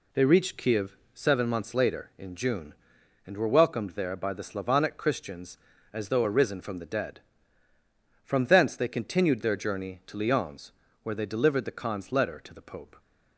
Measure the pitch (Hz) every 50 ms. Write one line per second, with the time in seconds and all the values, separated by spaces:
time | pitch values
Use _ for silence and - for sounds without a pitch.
0 | _ _ _ 135 135 131 165 190 180 - - - - 127 117 104 98 95 - _
1 | _ _ _ - - 160 143 123 120 117 117 113 107 - - 123 131 110 82 76
2 | 67 - _ - 98 92 90 90 120 127 117 90 78 73 - _ _ _ _ _
3 | _ _ _ _ _ - 101 101 113 110 117 151 165 - - 120 104 92 - 104
4 | 95 90 95 90 95 98 98 90 95 - - 104 90 117 131 143 151 147 - -
5 | - 151 135 - - - 92 87 90 - - _ _ _ _ _ _ _ - 110
6 | 104 - 135 123 117 107 104 131 139 101 101 92 - - 95 90 85 78 - 107
7 | 92 76 - - _ _ _ _ _ _ _ _ _ _ _ _ _ _ _ _
8 | _ _ _ _ _ - - 131 127 123 180 185 156 120 - - 131 120 - 127
9 | 110 - - 180 185 160 131 107 107 113 104 98 - 107 98 95 95 95 92 90
10 | _ - - 104 107 113 135 127 92 76 71 71 - - _ _ _ _ _ _
11 | _ 113 110 101 107 98 110 110 131 156 139 135 107 - - - - 117 107 98
12 | 95 - 127 135 123 87 78 76 _ - - - _ - - 85 - _ - -
13 | _ _ _ _ _ _ _